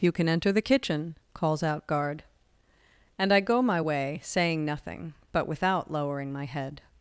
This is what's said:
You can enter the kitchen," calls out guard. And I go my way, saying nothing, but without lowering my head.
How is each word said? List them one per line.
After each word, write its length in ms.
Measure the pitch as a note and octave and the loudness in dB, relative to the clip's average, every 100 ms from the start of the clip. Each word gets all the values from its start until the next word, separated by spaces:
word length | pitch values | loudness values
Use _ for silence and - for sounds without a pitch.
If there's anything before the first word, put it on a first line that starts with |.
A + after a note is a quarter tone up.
You 100 | F3 | 2
can 160 | - E3 | 2 2
enter 240 | E3 G3 | 2 2
the 100 | G3 | 0
kitchen," 540 | - C4 - D3+ E3 D#3 _ | 2 2 2 -4 -4 -12 _
calls 280 | - D#3+ D3+ | -4 -2 0
out 220 | D#3+ D3+ - | -2 -2 -2
guard. 360 | D3 D3 D3+ - _ _ _ _ _ _ _ _ - | -2 -2 -6 -14 _ _ _ _ _ _ _ _ -4
And 140 | G3 | 4
I 80 | G3+ | 4
go 200 | G3 A#3+ | 4 2
my 200 | B3+ F3 | 4 2
way, 420 | D#3 C#3+ C3+ D3 | 2 0 -2 -6
saying 420 | - F#3 E3+ D#3+ | -2 0 2 2
nothing, 500 | D3+ D3 - E2+ E3 - _ | -2 -4 -8 -10 -12 -14 _
but 160 | E3+ - | -2 -2
without 420 | D#3 F#3+ F#3 - | 0 0 0 -2
lowering 420 | D3+ C#3+ C#3+ C#3 | -4 -2 -4 -6
my 120 | C#3 | -8
head. 380 | C#3 C#3+ C3+ C#3+ - _ | -6 -6 -8 -10 -20 _